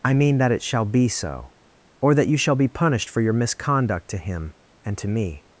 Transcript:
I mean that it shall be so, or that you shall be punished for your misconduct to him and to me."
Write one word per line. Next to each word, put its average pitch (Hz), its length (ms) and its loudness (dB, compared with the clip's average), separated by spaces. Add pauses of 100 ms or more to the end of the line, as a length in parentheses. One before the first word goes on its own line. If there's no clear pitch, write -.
I 135 120 2
mean 139 240 4
that 127 120 2
it 110 120 0
shall 113 220 -2
be 123 220 2
so, 69 440 -6 (480)
or 143 160 4
that 139 120 2
you 151 80 2
shall 143 200 0
be 135 120 2
punished 139 420 0
for 113 120 -2
your 110 120 2
misconduct 117 760 -2
to 104 80 -8
him 82 380 -8 (280)
and 104 140 -6
to - 100 -8
me." 101 380 -4 (140)